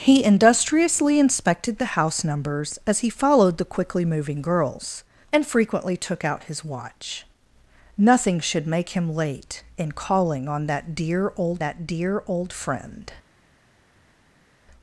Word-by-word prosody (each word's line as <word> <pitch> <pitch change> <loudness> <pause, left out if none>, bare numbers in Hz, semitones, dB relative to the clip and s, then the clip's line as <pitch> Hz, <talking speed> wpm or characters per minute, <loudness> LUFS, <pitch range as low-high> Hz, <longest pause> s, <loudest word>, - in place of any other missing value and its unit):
He 270 -1 +7
industriously 290 +9 +5
inspected 225 -5 +2
the 255 0 -3
house 160 0 0
numbers 145 -1 -4
as 210 0 +2
he 235 - 0
followed 215 - +4
the 185 - -4
quickly 185 -1 -2
moving 150 -3 -3
girls, 170 +4 -3 0.3
and 300 0 +3
frequently 225 -8 0
took 175 -1 -6
out 150 -1 -3
his 155 0 -9
watch. 130 -5 -10 0.7
Nothing 215 -5 +5
should 160 +1 -2
make 165 +2 -2
him 170 -4 -3
late 150 -5 -6 0.2
in 170 -5 -5
calling 155 -5 -1
on 150 0 -4
that 155 +2 -5
dear 175 +5 -2
old 175 -3 -3
that 160 +1 -6
dear 180 +5 -3
old 180 -1 -4
friend. - - -8
175 Hz, 140 wpm, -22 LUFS, 155-210 Hz, 0.7 s, He